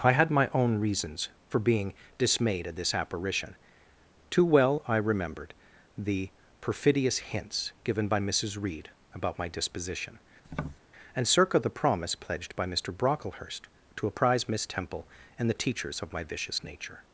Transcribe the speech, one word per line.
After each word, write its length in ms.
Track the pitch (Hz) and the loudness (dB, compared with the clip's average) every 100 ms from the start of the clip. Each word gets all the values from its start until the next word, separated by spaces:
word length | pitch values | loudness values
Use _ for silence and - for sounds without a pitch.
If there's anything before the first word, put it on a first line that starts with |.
I 100 | 127 | 6
had 180 | 131 160 | 6 4
my 180 | 147 135 | 4 4
own 280 | 135 120 107 | 4 4 4
reasons 500 | 107 98 80 76 - _ _ | 2 0 -4 -8 -10 _ _
for 120 | 123 | 0
being 340 | 107 113 98 - - - | 4 2 0 -8 -20 -2
dismayed 480 | 120 - 113 92 | 0 2 2 0
at 100 | 85 | -4
this 200 | 85 85 | -4 -2
apparition; 600 | 95 87 87 95 - - - - _ _ _ _ _ _ | -2 -4 -4 -2 -4 -6 -16 -20 _ _ _ _ _ _
too 140 | - | 4
well 360 | 175 147 131 147 - | 8 8 8 2 2
I 100 | 110 | 2
remembered 560 | 107 101 85 76 71 - - - _ | 2 0 -2 -6 -14 -18 -20 -20 _
the 360 | - 101 98 95 _ _ _ | -6 -2 -2 -4 _ _ _
perfidious 600 | - - 147 139 127 - | -6 2 4 4 2 -2
hints 540 | - 101 71 - - - | -4 -8 -6 -8 -8 -6
given 240 | - 107 104 | -2 0 2
by 120 | 104 | 2
Missus 380 | 101 98 110 101 | 2 -2 -4 -4
Reed 320 | 101 78 - - _ | -6 -6 -14 -20 _
about 240 | 90 92 85 | -4 -4 -4
my 100 | 85 | -6
disposition, 680 | - - - 90 82 - - _ - - - 73 - _ - - - | -4 -6 -6 -8 -8 -10 -14 _ -20 -10 -8 -8 -10 _ -20 -8 -4
and 100 | 120 | 2
circa 320 | - 185 156 | 4 6 4
the 120 | 113 | 0
promise 440 | - 147 98 82 | 0 0 2 -2
pledged 400 | - - 82 87 | -8 -6 -6 -6
by 120 | - 90 | -6 -4
Mister 260 | 87 - | -4 -6
Brocklehurst 760 | 90 127 147 98 - - - - _ _ - | -2 0 0 -6 -10 -14 -14 -16 _ _ -6
to 100 | 107 | -6
apprise 420 | - 127 123 - | 2 2 4 0
Miss 160 | 110 | -4
Temple 440 | - - 90 78 - - - - | -4 -6 -6 -8 -10 -20 -20 -2
and 140 | 117 | 0
the 100 | - | 0
teachers 400 | - 117 71 - | -2 -4 -6 -8
of 120 | 85 | -8
my 100 | 85 | -8
vicious 400 | 80 82 - - | -6 -8 -6 -6
nature. 380 | 78 - - - - | -8 -14 -16 -16 -20